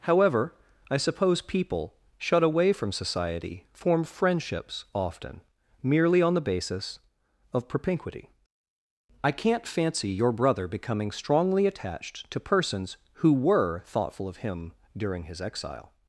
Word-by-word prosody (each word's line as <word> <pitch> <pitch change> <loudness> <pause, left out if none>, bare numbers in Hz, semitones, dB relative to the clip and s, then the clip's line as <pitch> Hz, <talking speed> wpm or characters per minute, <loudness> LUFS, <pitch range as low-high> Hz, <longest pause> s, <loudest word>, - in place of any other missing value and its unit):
However, 175 -1 +4 0.3
I 135 - +2
suppose 175 +4 +2
people 185 -2 -3 0.2
shut 170 -1 +3
away 170 +5 +5
from 110 - -4
society 85 -1 -4
form 170 -4 +2
friendships, 175 -1 -2
often, - - -5 0.4
merely 165 +6 +5
on 170 +1 +4
the 175 - +2
basis 95 -2 -4 0.5
of 125 -1 -1
propinquity. 160 +5 -4 0.9
I 140 - +4
can't 230 +8 0
fancy 160 - 0
your 115 +6 +2
brother 115 -6 +2
becoming 105 +2 -4
strongly 185 - +3
attached 195 0 -5
to - - -3
persons 105 - 0 0.2
who 160 -3 +5
were 130 - +3
thoughtful 95 - -4
of 90 - -11
him 85 -7 -7 0.2
during 95 -4 -4
his 80 - -11
exile." - - -8
145 Hz, 130 wpm, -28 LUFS, -, 0.9 s, away